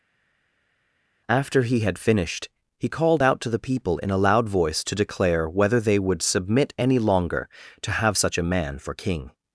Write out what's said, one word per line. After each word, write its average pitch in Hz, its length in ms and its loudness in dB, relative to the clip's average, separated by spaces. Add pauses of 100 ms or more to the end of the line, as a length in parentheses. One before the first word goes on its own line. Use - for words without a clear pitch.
(1300)
After 135 320 2
he 120 180 0
had 101 180 -2
finished, - 520 0 (280)
he 123 120 -4
called 160 340 2
out 135 200 2
to 117 80 -4
the 110 80 0
people 95 400 -2
in 98 120 -4
a 98 60 2
loud 101 320 4
voice 87 340 0
to - 140 -6
declare 87 520 0
whether 101 300 2
they 104 200 2
would 95 220 0
submit 104 560 0
any 127 220 2
longer 90 500 0 (340)
to 101 100 -6
have 95 260 0
such - 220 -2
a 85 40 -2
man 85 360 -2
for - 160 -10
king. 76 360 -6 (240)